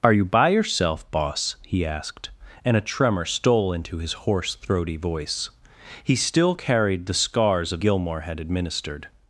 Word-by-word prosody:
"Are 120 -2 +8
you 100 -1 +4
by 115 - +5
yourself, 180 - +1
boss?" 75 -1 -1
he 90 -3 -1
asked, 75 -1 -7 0.3
and 125 -2 +4
a 110 - +4
tremor 105 -11 +1
stole 105 - +2
into 85 0 -6
his 80 -1 -4
hoarse - - -2
throaty 85 -4 -3
voice. 80 -2 -4 0.5
He 135 - +3
still 170 +8 +3
carried 110 - 0
the 95 - -4
scars 95 -6 +2
of 85 - -6
Gilmore 90 -5 0
had 80 0 -8
administered. 80 -3 -5
90 Hz, 160 wpm, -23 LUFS, 80-115 Hz, 0.5 s, Are